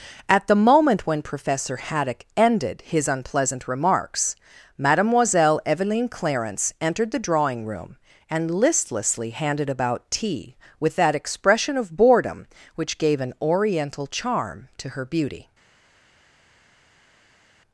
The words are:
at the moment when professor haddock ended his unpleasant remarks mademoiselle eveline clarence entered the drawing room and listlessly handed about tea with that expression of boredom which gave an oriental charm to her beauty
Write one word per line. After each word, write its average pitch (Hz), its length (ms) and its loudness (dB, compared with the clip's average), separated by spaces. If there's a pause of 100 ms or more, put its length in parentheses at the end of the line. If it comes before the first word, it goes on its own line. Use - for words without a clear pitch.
(260)
at 196 200 4
the 208 80 6
moment 247 500 4
when 151 160 -2
professor 139 560 -4
haddock 143 480 -4 (100)
ended 202 500 2
his 156 220 0
unpleasant 131 600 -2
remarks 135 680 -2 (420)
mademoiselle 170 880 4
eveline 202 440 -2
clarence 117 720 -4
entered 190 300 -2
the 285 80 -4
drawing 147 460 -2
room 92 320 -10 (320)
and 160 200 -2
listlessly 165 840 0
handed 147 380 -4
about 127 400 -4
tea 151 460 -6 (240)
with 156 160 0
that 156 200 2
expression 220 600 0
of 175 200 -6
boredom 202 500 4 (300)
which 160 220 -6
gave 151 220 2
an 127 220 -6
oriental 156 680 -2
charm 139 680 -6
to 135 120 -12
her 131 140 -8
beauty 147 460 -4 (2250)